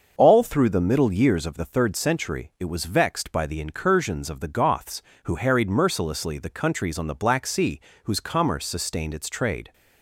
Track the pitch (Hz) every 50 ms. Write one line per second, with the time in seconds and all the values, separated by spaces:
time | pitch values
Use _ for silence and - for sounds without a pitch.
0 | _ _ _ - 123 156 208 233 247 - - 147 127 113 90 92 87 92 123 151
1 | 139 110 90 92 131 139 101 - - 82 73 - - - - 131 123 110 87 -
2 | - 151 165 160 - - 78 64 60 - _ _ 92 82 85 85 73 80 98 160
3 | 156 92 - - - - - 85 78 73 76 78 76 156 - - - 185 190 185
4 | 147 - 85 - 71 165 76 65 - 78 - 117 131 156 95 - - - - -
5 | _ _ - _ _ - 85 - 113 131 131 123 117 92 95 123 180 190 - -
6 | 90 78 76 - - 85 76 73 80 85 _ - - 160 160 - - 87 80 90
7 | 82 78 71 71 101 113 127 131 - - - - 180 113 71 - _ - - _
8 | _ - 107 - _ - - 165 170 135 82 69 - - - 87 - - - 87
9 | 80 78 76 78 - - - - 127 113 80 58 57 - _ _ _ _ _ _